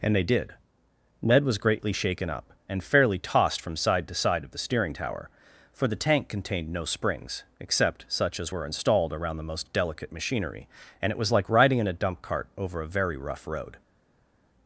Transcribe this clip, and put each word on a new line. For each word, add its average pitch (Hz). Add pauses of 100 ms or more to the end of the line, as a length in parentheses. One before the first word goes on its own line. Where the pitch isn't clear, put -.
And 107
they 95
did. 92 (680)
Ned 123
was 123
greatly 107
shaken 90
up, 71 (140)
and 95
fairly 120
tossed -
from 82
side 90
to 92
side 87
of 67
the -
steering 95
tower. 52 (440)
For 131
the 107
tank 151
contained 87
no 85
springs, - (160)
except -
such -
as 87
were 85
installed 82
around 80
the 78
most 80
delicate 85
machinery, 82 (340)
and 98
it -
was 107
like 104
riding 123
in 104
a 92
dump 90
cart -
over 87
a 80
very 90
rough 67
road. 73 (880)